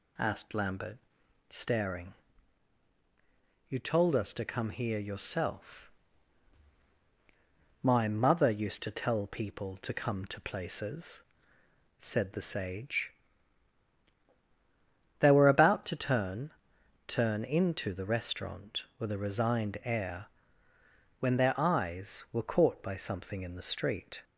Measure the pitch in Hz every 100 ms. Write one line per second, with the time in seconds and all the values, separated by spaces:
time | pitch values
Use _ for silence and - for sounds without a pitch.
0 | _ - 113 101 - 107 98 95 - 113
1 | _ _ _ _ _ - - 113 101 90
2 | 90 - _ _ _ _ _ _ _ _
3 | _ _ _ _ _ _ _ 127 - 165
4 | 175 131 101 - 110 123 110 98 120 107
5 | 101 101 - 165 151 104 - - - _
6 | _ _ _ _ _ _ - _ _ _
7 | _ _ _ _ _ _ _ _ 131 123
8 | 110 107 127 165 135 104 104 - 113 -
9 | - 110 101 - 104 - 98 95 - -
10 | - 98 101 - - 101 90 - 104 151
11 | - - _ _ _ _ _ _ _ _
12 | - 120 95 104 - 104 92 92 139 -
13 | - _ _ _ _ _ _ _ _ _
14 | _ _ _ _ _ _ _ _ _ _
15 | _ _ 147 143 139 135 165 208 - 156
16 | - 123 92 101 151 _ _ _ _ _
17 | - - 113 107 113 156 185 160 107 90
18 | 95 117 - - 95 90 98 - - _
19 | 110 101 101 101 113 120 104 98 123 117
20 | 92 87 - _ _ _ _ _ _ _
21 | _ _ 127 127 131 - 165 160 87 90
22 | 101 - - 117 - - 151 - 98 95
23 | - 92 - 98 90 90 - - 147 98
24 | - - -